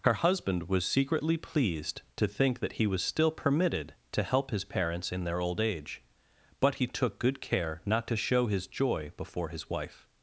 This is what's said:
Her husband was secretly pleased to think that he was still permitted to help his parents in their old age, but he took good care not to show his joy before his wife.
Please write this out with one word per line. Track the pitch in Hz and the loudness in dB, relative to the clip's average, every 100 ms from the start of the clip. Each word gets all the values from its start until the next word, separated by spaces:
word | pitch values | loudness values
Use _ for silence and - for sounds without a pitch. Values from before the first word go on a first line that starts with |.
Her | 127 | 4
husband | 101 175 190 - 90 85 | 4 2 2 0 -2 0
was | 95 | 0
secretly | - - 139 160 160 165 | 2 0 0 0 0 -2
pleased | - 156 113 78 73 - - | -2 0 0 -2 -6 -10 -16
to | - 104 | -2 -2
think | - 135 120 | 2 0 2
that | 95 | -4
he | - 107 | 0 0
was | 95 | 2
still | - - 160 | -2 2 2
permitted | 156 143 143 185 82 73 - _ | 2 2 4 2 0 -6 -14 _
to | - | -2
help | - 131 139 | 2 0 0
his | 104 | -4
parents | - 107 85 85 - | -2 -2 0 -2 -4
in | 92 | -4
their | 87 87 | -2 0
old | 90 90 | 0 0
age, | 110 85 73 - _ _ _ _ _ _ | -2 -2 -8 -14 _ _ _ _ _ _
but | 139 | 0
he | - 123 | 2 -4
took | - 120 - | 0 -2 2
good | 123 135 | 0 0
care | - 101 82 78 | -2 0 0 -4
not | 101 113 - | 0 0 0
to | |
show | 110 - 123 120 | -2 2 2 2
his | 98 - | 0 -2
joy | - 135 87 76 - | -2 0 0 -4 -8
before | 80 90 80 | -6 -4 -4
his | 78 - | -6 -4
wife. | 80 73 - _ _ | -4 -4 -10 _ _